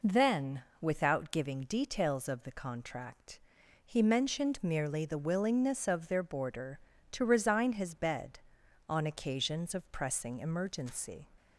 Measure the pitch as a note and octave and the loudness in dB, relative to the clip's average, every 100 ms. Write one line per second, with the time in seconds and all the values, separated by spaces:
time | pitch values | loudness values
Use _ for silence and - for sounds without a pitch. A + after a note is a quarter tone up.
0 | G#3 G#3 C4+ F3 C3+ C3+ - _ D#3+ D3+ | 4 4 4 2 -2 -6 -10 _ -2 2
1 | D3 D#3 D#3 E3 C#3 C3+ - A3+ C#4+ - | 2 2 0 -2 -2 -4 -2 -2 -2 0
2 | E3 C3+ C3+ B2+ - - C3+ A#2+ - B2 | 0 0 -2 -6 -8 -10 -8 -8 -8 -10
3 | B2 - - - - _ - - - A#3+ | -10 -14 -20 -20 -20 _ -20 -20 -2 2
4 | G#3+ A#3 C4+ - C#4+ C4+ F3+ D#3 D3+ D#3 | 4 4 2 0 0 0 0 2 0 -2
5 | D#3 D3+ D3 F#3 G#3+ B3 C4 C4+ - F3 | -2 -2 0 2 2 2 2 0 0 -2
6 | E3 F#3 F3 C#3+ C3 A#2+ C3 C#3 - - | 0 -2 0 -4 -4 -4 -10 -12 -18 -20
7 | - - A#3+ A#3+ G#3+ G#3+ B3 G#3+ F3+ D#3+ | -14 -2 4 6 6 4 2 0 -4 -2
8 | E3 C#3 B2+ - - - - - - D#3 | 0 0 -6 -16 -20 -20 -20 -20 -2 0
9 | D#3 D3+ D3 C3 - D#3 E3+ F#3 - - | 0 -2 -4 -2 -2 -2 -4 -6 -6 -4
10 | C3 - - B3 D#3 E3+ F#3+ - B2 - | -2 -2 -6 -6 -4 -2 -4 -4 -6 -6
11 | - F#2 C#3+ - _ | -10 -12 -14 -20 _